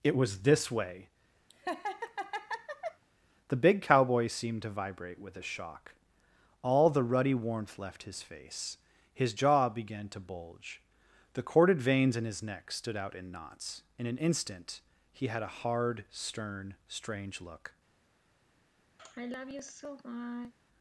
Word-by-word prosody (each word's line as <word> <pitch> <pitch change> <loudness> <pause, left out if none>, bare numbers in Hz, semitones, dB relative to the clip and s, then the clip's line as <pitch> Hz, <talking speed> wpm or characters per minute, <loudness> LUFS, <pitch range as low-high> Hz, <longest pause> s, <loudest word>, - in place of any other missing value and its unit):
"It 145 -1 +4
was 120 -7 +1
this 150 +4 +6
way" 95 -5 -4 2.4
The 140 - +1
big 190 +8 +7
cowboy 125 -6 +7
seemed 115 -2 -4
to 110 - -6
vibrate 95 -3 -7
with - - -15
a - - -12
shock. - - -9 0.7
All 140 +6 +7
the 145 -4 +3
ruddy 130 +2 +3
warmth 115 -4 -4
left 95 -2 -11
his - - -8
face; - - -9 0.3
his 125 -5 0
jaw 135 +3 +6
began 105 -2 -9
to 100 - -11
bulge; 85 -2 -13 0.5
the - - -4
corded 170 0 +7
veins 130 0 +5
in 115 -1 -2
his 105 -5 -5
neck 105 -4 -10
stood 115 -2 -4
out 100 -1 -6
in 90 0 -12
knots. 80 -3 -10 0.2
In 120 - -4
an 120 +2 -4
instant 120 - -2 0.3
he - - -3
had - - -3
a - - -10
hard, 120 -2 0
stern, 100 -3 -7
strange 100 -4 -8
look. 85 -3 -15
115 Hz, 130 wpm, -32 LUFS, 100-130 Hz, 2.4 s, big